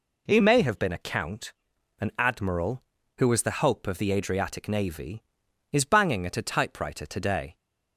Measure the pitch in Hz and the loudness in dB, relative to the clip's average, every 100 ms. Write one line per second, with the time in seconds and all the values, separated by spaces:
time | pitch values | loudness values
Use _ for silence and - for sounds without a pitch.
0 | _ _ - 214 202 247 143 104 95 85 | _ _ 2 6 6 6 4 0 -2 -2
1 | - 107 78 - - _ _ _ _ _ | -4 -4 -4 -8 -12 _ _ _ _ _
2 | 151 - 123 123 95 87 87 127 _ _ | -6 0 -2 0 -2 0 -2 -4 _ _
3 | _ - 127 117 - - 147 107 - 90 | _ 0 2 2 0 0 0 0 -4 -4
4 | 101 98 - 95 95 - - 104 98 76 | 0 0 0 -2 -2 -6 -4 -2 -2 -6
5 | 67 107 _ _ _ _ _ 143 135 214 | -10 -12 _ _ _ _ _ -2 4 4
6 | 190 104 90 - - - 135 - 76 - | 4 0 -2 -6 -4 -4 -4 -4 -8 -8
7 | - 98 98 92 71 _ _ _ _ | -8 -4 -2 -2 -6 _ _ _ _